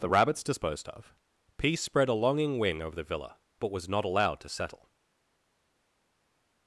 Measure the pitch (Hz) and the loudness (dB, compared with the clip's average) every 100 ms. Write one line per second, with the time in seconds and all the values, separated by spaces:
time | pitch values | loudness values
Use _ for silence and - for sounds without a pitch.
0 | 87 98 123 156 - 135 82 73 - - | 6 6 6 2 -4 -4 -4 -4 -10 -16
1 | - _ _ _ _ - 143 165 - 143 | -20 _ _ _ _ -2 -2 -2 0 2
2 | 131 113 120 147 147 127 101 80 80 80 | 2 4 2 2 0 2 0 0 -6 -8
3 | 78 80 67 - _ _ 110 95 90 101 | -4 -6 -6 -16 _ _ -4 -4 -2 -2
4 | 104 95 101 73 - - 85 - _ _ | 0 2 2 0 -10 -8 -8 -8 _ _
5 | _ _ _ _ _ _ _ _ _ _ | _ _ _ _ _ _ _ _ _ _
6 | _ _ _ _ _ _ | _ _ _ _ _ _